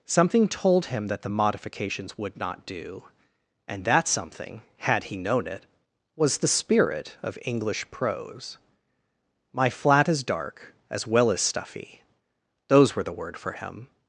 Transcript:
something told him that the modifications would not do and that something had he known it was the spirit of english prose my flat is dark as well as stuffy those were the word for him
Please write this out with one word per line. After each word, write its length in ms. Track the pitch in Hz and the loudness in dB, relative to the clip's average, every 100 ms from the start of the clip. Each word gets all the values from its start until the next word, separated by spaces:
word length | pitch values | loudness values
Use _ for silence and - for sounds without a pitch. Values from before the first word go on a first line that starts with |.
something 420 | - - 175 233 208 | 2 4 4 4 4
told 400 | - 190 185 - | 2 4 4 2
him 200 | 123 104 | -4 -4
that 140 | 101 | -4
the 80 | 98 | -2
modifications 880 | 104 107 101 104 - 101 - 95 - | 2 0 0 -10 -8 -6 -6 -10 -8
would 180 | 101 | -8
not 300 | - 95 - | -6 -8 -8
do 400 | - 90 80 95 - _ _ _ _ _ - | -10 -10 -10 -14 -18 _ _ _ _ _ -12
and 180 | 98 | -6
that 220 | 92 147 - | 2 2 2
something 560 | - 82 - - 92 _ _ | -4 -6 -14 -14 -14 _ _
had 280 | - 110 | -2 -2
he 100 | - | -2
known 320 | 98 92 123 85 | -8 -2 -2 -2
it 180 | 95 _ _ _ _ _ | -12 _ _ _ _ _
was 240 | - 151 - | 0 0 2
the 80 | - | 0
spirit 720 | - - 226 110 76 - - | -2 2 2 2 -2 -10 -10
of 160 | 113 - | -10 -6
english 440 | - 120 107 95 - | -4 -2 -2 -4 -8
prose 680 | - 123 73 57 120 - - _ _ _ _ _ _ _ _ _ | -4 -4 -4 -10 -14 -16 -18 _ _ _ _ _ _ _ _ _
my 160 | 127 127 | 0 0
flat 400 | - 147 143 147 | 2 4 6 6
is 140 | 156 | 0
dark 500 | 123 85 71 - - _ _ | -2 -4 -6 -12 -20 _ _
as 180 | 107 - | -8 2
well 240 | 117 120 | 4 4
as 80 | 90 | 2
stuffy 600 | - 90 - - - - _ _ _ _ _ _ _ | -2 -4 -8 -16 -16 -20 _ _ _ _ _ _ _
those 280 | 135 131 | 6 6
were 80 | - | 4
the 100 | 87 | -6
word 240 | 87 85 - | -8 -10 -10
for 160 | - | -10
him 380 | - 95 95 127 _ | -10 -12 -12 -18 _